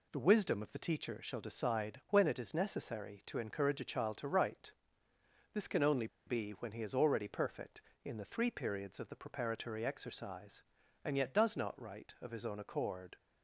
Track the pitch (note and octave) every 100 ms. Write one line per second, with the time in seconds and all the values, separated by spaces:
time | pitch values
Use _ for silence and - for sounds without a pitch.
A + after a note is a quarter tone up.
0 | _ C#3 B2+ A3 F#3 G#2 G#2+ - - D#3
1 | - G#2+ - A#2+ G#2 - C3+ A2+ G#2+ -
2 | _ G3+ E3+ B2+ A#2 D#3 G3+ - - A2
3 | G#2 G#2 - C3+ A2 - C#3+ C3+ - C3+
4 | A2+ G#2+ C#3+ F3+ A#2 - - _ _ _
5 | _ _ _ _ _ G#3+ - - D3 C3+
6 | A2+ _ - A#2+ G#2 G2+ A2+ A2+ G#2+ C3
7 | D3+ B2 G#2 - C#3+ - - - _ _
8 | - A2 G2+ - A#3+ - B2 G2+ G2 -
9 | - - - - A#2+ A2+ - A2 A#2 -
10 | - - G#2+ F#2 G#2 - _ _ _ _
11 | - C#3 C3+ G3+ A3 - G#2 - G#2+ G#2
12 | - - B2+ A2+ A2 G#2 G2+ D3+ A#2 F#2
13 | F2+ - _ _